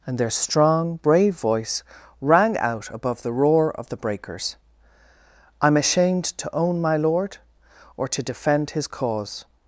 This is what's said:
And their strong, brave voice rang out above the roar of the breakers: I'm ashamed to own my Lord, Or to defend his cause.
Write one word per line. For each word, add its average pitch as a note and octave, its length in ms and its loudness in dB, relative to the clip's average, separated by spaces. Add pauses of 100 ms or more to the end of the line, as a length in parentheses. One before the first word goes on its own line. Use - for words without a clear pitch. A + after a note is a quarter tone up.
And B2+ 120 -4
their A#2 120 0
strong, D#3+ 720 2
brave F3+ 320 4
voice A2+ 480 -2 (380)
rang F3+ 360 4
out A2+ 340 -4
above A#2 320 -4
the A#2+ 100 -4
roar D3+ 400 4
of - 160 -10
the A#2+ 80 -6
breakers: - 600 -6 (1040)
I'm D3 160 4
ashamed F3+ 480 2
to - 300 -8
own E3+ 260 0
my D#3+ 160 0
Lord, E3 420 -2 (580)
Or C3+ 120 -4
to - 140 -4
defend D3 480 -2
his D3 160 -4
cause. G#2+ 580 -6 (220)